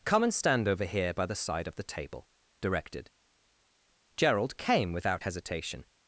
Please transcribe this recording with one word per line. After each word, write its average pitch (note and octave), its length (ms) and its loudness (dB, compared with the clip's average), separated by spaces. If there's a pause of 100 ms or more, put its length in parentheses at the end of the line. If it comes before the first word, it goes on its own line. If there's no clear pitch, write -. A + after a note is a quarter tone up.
"Come A3 180 4
and A#3 100 2
stand B2 340 2
over G2 180 2
here F2+ 280 0
by F#2 120 0
the G2+ 100 -6
side E2 320 -4
of E2+ 80 -10
the - 80 -8
table," - 440 -10 (320)
directed. F2+ 520 -4 (1040)
Gerald B2+ 400 2
came A#2+ 360 2
without F2+ 300 0
hesitation. E2+ 640 -6 (220)